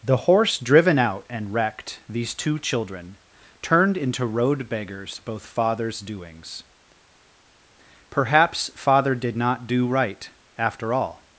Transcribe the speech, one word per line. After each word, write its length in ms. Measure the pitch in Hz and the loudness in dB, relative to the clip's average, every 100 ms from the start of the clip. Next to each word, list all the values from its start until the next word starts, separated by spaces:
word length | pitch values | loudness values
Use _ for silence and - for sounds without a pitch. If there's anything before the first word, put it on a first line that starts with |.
"The 140 | 113 127 | 2 2
horse 400 | - 190 220 - | 6 4 4 -2
driven 400 | 117 147 170 147 | 6 6 6 2
out 280 | 117 98 - | 2 -2 -10
and 240 | 117 104 | -10 -4
wrecked, 460 | 110 110 - - - - | -2 -2 -4 -16 -16 -8
these 240 | 113 117 | -6 -6
two 240 | - 156 151 | -4 -4 -2
children 600 | - 123 101 92 87 98 _ _ - _ | -2 -4 -4 -10 -14 -20 _ _ -20 _
turned 360 | - 165 196 185 | 2 4 4 2
into 280 | 135 123 | -2 -2
road 420 | 120 113 123 143 113 | -2 0 0 0 -4
beggars 540 | 110 98 98 98 - | -8 -8 -12 -14 -12
both 200 | - 107 | -10 -12
father's 560 | - - 113 113 113 - | -8 -2 0 0 -4 -6
doings! 640 | 101 104 85 82 80 - - _ _ _ _ _ _ _ _ _ _ _ - - _ | -10 -12 -12 -18 -18 -18 -20 _ _ _ _ _ _ _ _ _ _ _ -20 -20 _
Perhaps 640 | - 120 151 170 - - | -2 4 4 4 0 -10
father 400 | - - 135 135 | -2 4 4 4
did 220 | 123 120 | -2 -2
not 320 | 113 120 123 120 | 0 -2 -2 0
do 200 | 123 123 | 0 2
right 420 | 131 117 101 - - _ - | 2 0 -4 -16 -20 _ -4
after 340 | 113 - 113 | -4 -2 -2
all?" 320 | 127 107 80 _ | -2 -2 -8 _